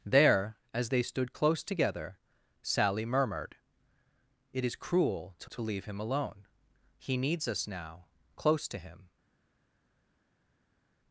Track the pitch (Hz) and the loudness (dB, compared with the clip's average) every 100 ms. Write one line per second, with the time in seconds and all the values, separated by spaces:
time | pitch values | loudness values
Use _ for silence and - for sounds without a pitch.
0 | 104 127 151 101 104 - _ 117 117 127 | 4 6 8 6 0 -10 _ -2 2 0
1 | 123 - 127 - 151 165 - 175 120 87 | 0 -4 -4 2 2 2 -4 0 0 0
2 | 78 98 _ _ _ _ - - 104 101 | -10 -12 _ _ _ _ -4 2 2 2
3 | 113 131 127 82 - - _ _ _ _ | 0 0 0 -2 -8 -14 _ _ _ _
4 | _ _ _ _ _ 131 120 - - 180 | _ _ _ _ _ -4 -4 -4 0 2
5 | 143 92 85 - - - 110 101 107 101 | 4 0 -6 -14 -14 -6 -2 -2 -4 -6
6 | 110 139 117 95 - _ _ _ _ _ | -2 -2 -4 -8 -20 _ _ _ _ _
7 | - 127 135 165 123 104 - 92 80 87 | -4 0 0 -2 -2 -4 -6 -8 -10 -14
8 | - _ _ - 151 156 - 95 82 82 | -20 _ _ 0 2 2 -2 -10 -12 -16
9 | 92 _ _ _ _ _ _ _ _ _ | -20 _ _ _ _ _ _ _ _ _
10 | _ _ _ _ _ _ _ _ _ _ | _ _ _ _ _ _ _ _ _ _
11 | _ | _